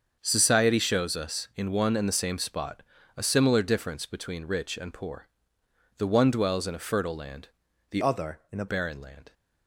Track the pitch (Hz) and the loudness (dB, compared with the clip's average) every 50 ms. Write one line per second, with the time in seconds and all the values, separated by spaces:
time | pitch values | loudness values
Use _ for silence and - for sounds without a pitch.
0 | _ _ _ _ - - - 110 - - 120 110 113 117 117 113 - - 110 92 | _ _ _ _ -4 0 2 4 4 6 6 6 6 6 4 4 2 2 0 0
1 | 87 85 - 85 78 80 - - - - _ - 101 95 95 104 107 110 113 107 | 0 0 -4 -6 -6 -6 -6 -8 -8 -8 _ -6 -4 -2 0 2 2 2 2 2
2 | 104 98 - - - 90 90 87 - - - 82 71 69 - - - _ _ - | 0 0 0 0 -2 -2 -4 -4 -6 -6 -4 -6 -6 -6 -10 -14 -20 _ _ -20
3 | - _ _ - 104 - - 135 135 131 123 113 98 101 117 101 - 90 78 71 | -20 _ _ -6 -4 2 4 4 6 6 4 4 4 2 0 0 0 -8 -8 -8
4 | - _ - - - - 90 85 80 80 95 87 78 - - - 92 87 - - | -10 _ -10 -10 -8 -8 -8 -8 -4 -4 -4 -4 -4 -6 -10 -8 -10 -12 -10 -10
5 | 101 85 69 - - _ _ _ _ _ _ _ _ _ _ _ _ _ _ _ | -10 -10 -10 -12 -16 _ _ _ _ _ _ _ _ _ _ _ _ _ _ _
6 | 104 95 101 117 127 131 117 117 101 95 92 95 85 95 85 - - - - 104 | -2 4 4 6 6 6 4 4 2 2 0 0 -2 -4 -6 -8 -6 -2 -2 0
7 | 90 87 82 78 73 69 67 69 - _ _ _ _ _ _ _ _ _ - 98 | 0 -2 -6 -6 -10 -12 -12 -14 -16 _ _ _ _ _ _ _ _ _ -2 0
8 | 90 135 131 - 82 78 80 _ _ _ - 101 104 95 101 92 87 85 76 69 | 2 2 0 0 -6 -8 -10 _ _ _ -8 -8 -6 -4 -4 -4 -4 -4 -6 -10
9 | 67 65 69 69 67 - _ _ _ _ _ _ _ | -16 -18 -20 -20 -20 -20 _ _ _ _ _ _ _